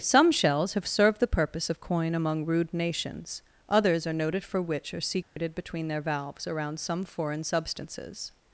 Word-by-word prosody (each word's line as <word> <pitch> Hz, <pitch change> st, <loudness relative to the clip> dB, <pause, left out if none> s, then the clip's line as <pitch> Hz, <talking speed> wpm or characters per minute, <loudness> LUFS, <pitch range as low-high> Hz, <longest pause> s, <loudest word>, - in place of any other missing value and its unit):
Some 290 Hz, +6 st, +8 dB
shells 160 Hz, -, +3 dB
have 205 Hz, -3 st, -2 dB
served 210 Hz, 0 st, +5 dB
the 245 Hz, -, +4 dB
purpose 160 Hz, -3 st, 0 dB
of 165 Hz, -, -4 dB
coin 165 Hz, -2 st, -1 dB
among 155 Hz, -2 st, 0 dB
rude 165 Hz, 0 st, +1 dB
nations. 170 Hz, 0 st, -3 dB, 0.3 s
Others 190 Hz, -6 st, +4 dB
are 160 Hz, -, -1 dB
noted 160 Hz, +5 st, -1 dB
for 190 Hz, -2 st, -1 dB
which 155 Hz, -5 st, -4 dB
are -, -, -6 dB
secreted 165 Hz, -2 st, -3 dB
between 165 Hz, -2 st, -6 dB
their 150 Hz, 0 st, -2 dB
valves 145 Hz, -2 st, -4 dB
around 155 Hz, -1 st, -4 dB
some 180 Hz, +1 st, -3 dB
foreign 155 Hz, -4 st, -4 dB
substances. 165 Hz, +1 st, -4 dB
165 Hz, 175 wpm, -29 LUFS, 155-180 Hz, 0.3 s, Some